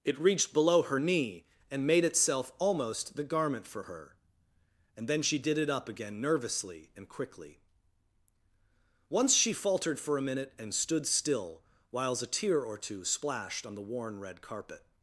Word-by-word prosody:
It 145 -1 -1
reached 190 +3 +4
below 165 +3 +6
her 135 -1 -1
knee 135 - 0 0.2
and 135 0 -3
made 165 +3 +6
itself 135 -6 +3
almost 170 - -1
the 145 - -3
garment 150 -4 -2
for - - -10
her. - - -15 0.8
And 115 +1 -9
then 150 +1 +1
she 150 0 +3
did 150 +3 0
it 155 -1 0
up 130 -4 -2
again 105 -2 -9
nervously 115 - -2
and 100 -1 -16
quickly. - - -11 1.5
Once 260 +1 +4
she 235 -4 +7
faltered 185 -7 -1
for 150 -1 -1
a - - -4
minute 135 0 -4
and 110 -3 -10
stood 160 - 0
still 80 - 0 0.3
whiles 125 -1 -2
a 120 - -6
tear 195 -8 +1
or 105 - -8
two 100 -2 -9
splashed 90 - -2
on 105 - -12
the 105 - -11
worn 110 -1 -8
red 90 -3 -13
carpet. - - -13
135 Hz, 170 wpm, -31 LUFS, 110-160 Hz, 1.5 s, she